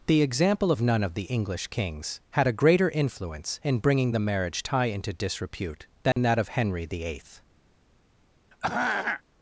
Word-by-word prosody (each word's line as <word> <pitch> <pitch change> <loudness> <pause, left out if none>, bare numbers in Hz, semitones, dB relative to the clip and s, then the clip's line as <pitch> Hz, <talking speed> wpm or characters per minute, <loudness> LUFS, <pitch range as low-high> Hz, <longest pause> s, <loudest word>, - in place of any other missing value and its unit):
The 155 -2 +6
example 175 - +3
of 150 - +2
none 115 -3 +3
of 90 -4 -4
the 100 - -4
English 105 -7 -3
kings 80 -10 -5
had 140 -2 +3
a 125 - +3
greater 170 - +6
influence 100 - -3
in 135 -6 0
bringing 130 0 +3
the 115 - +1
marriage 100 -4 -1
tie 130 -3 +1
into 100 -2 -4
disrepute 85 - -6 0.2
than 125 -2 +3
that 115 -1 +4
of 110 -4 0
Henry 95 -8 -1
the 85 +1 -7
Eighth. 80 -4 -10
115 Hz, 160 wpm, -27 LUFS, 95-140 Hz, 0.2 s, The